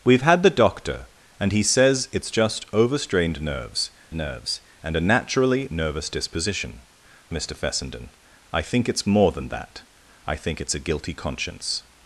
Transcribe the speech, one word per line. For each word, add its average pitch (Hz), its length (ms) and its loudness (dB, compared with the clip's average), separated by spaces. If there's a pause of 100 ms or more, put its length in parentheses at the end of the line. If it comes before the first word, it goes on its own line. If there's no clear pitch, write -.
We've 127 200 6
had 175 180 6
the 190 80 6
doctor, 82 560 2 (340)
and 98 120 2
he 104 100 2
says 131 500 4
it's - 200 -4
just 110 420 0
overstrained 104 680 2
nerves 69 520 -6 (200)
nerves 73 480 -6 (220)
and 80 140 -2
a 82 40 2
naturally 127 720 2
nervous 78 400 -4
disposition; 80 720 -6 (480)
Mister 78 240 -6
Fessenden, 62 560 -6 (420)
I - 80 0
think 123 260 0
it's - 200 -2
more 101 240 6
than 65 180 -8
that; - 320 -12 (460)
I 76 80 -2
think 78 260 -6
it's - 140 -6
a 71 100 -8
guilty 78 300 -4
conscience." - 720 -8 (200)